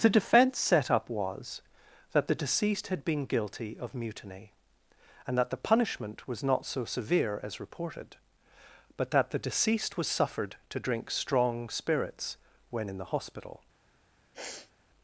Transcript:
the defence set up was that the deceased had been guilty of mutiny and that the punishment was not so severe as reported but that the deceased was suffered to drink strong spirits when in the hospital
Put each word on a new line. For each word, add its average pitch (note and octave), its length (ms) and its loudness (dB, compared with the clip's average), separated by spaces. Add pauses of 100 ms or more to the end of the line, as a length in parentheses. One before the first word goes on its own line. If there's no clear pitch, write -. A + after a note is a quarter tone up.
the A3+ 80 8
defence A#3+ 480 6
set - 320 4
up A#2 220 4
was G#2 500 -4 (520)
that C#3+ 140 4
the D#3+ 60 2
deceased G3 540 0
had E3 180 -4
been D3 200 0
guilty A2+ 540 -2
of B2 140 -8
mutiny G#2 560 -8 (760)
and B2+ 100 0
that B2 140 2
the C3+ 60 -2
punishment - 720 0
was A#2+ 120 -4
not C3+ 240 2
so B2+ 200 -4
severe A#2 580 0
as - 160 -8
reported - 560 -10 (800)
but C3 140 -2
that C#3+ 200 4
the B2 100 -2
deceased - 560 0
was D#3+ 100 -2
suffered - 480 -2 (140)
to C3 100 -6
drink A#2 320 -2
strong A#2+ 580 0
spirits - 680 -2 (340)
when A2 180 -2
in F#2+ 100 -6
the F#2 120 -6
hospital - 520 -6 (1400)